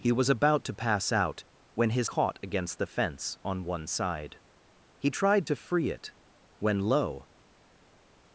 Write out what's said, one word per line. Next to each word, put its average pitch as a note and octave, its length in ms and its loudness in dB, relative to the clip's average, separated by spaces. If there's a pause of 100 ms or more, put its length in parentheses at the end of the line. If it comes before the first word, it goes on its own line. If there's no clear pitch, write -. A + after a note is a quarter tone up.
He A#2+ 100 2
was B2 200 2
about D3 320 4
to A2+ 100 -6
pass G#2+ 380 -2
out F#2+ 320 0 (320)
when A2+ 160 4
his A#2+ 180 0
caught A2+ 340 0
against F#2+ 380 -4
the G2 80 0
fence F2 580 -4
on F#2+ 200 -4
one E2 240 -4
side. D#2+ 520 -6 (600)
He C#3+ 100 0
tried G3 380 2
to D3 100 0
free E3 340 -2
it, - 240 -8 (460)
when G#2 220 2
lo! G2 480 0 (1040)